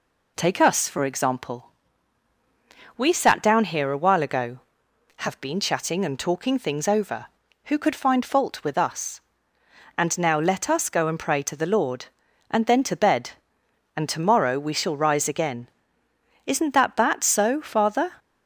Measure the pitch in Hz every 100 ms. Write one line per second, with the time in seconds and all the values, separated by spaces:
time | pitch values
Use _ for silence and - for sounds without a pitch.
0 | _ _ _ - 170 185 311 - - -
1 | 135 131 135 131 - 123 - _ _ _
2 | _ _ _ _ _ _ _ - - -
3 | 277 349 - - 214 226 190 160 139 143
4 | 180 185 139 135 120 127 _ _ _ _
5 | _ - 160 - 131 180 - 135 - 170
6 | 180 135 - 175 262 262 - 147 202 214
7 | 202 113 - _ _ _ - 294 311 -
8 | 262 254 - - 262 - 151 139 143 -
9 | - - _ _ _ _ _ - - -
10 | 165 180 170 156 165 190 - 330 - 180
11 | 160 160 - 143 139 147 165 214 139 127
12 | - _ _ _ _ 226 220 247 262 -
13 | 208 131 - - _ _ _ _ _ -
14 | 156 156 170 226 131 135 151 151 190 143
15 | 151 147 147 147 156 120 120 _ _ _
16 | _ _ _ _ - 269 311 269 - -
17 | 247 - - - 208 294 - 220 208 240
18 | 349 - _ _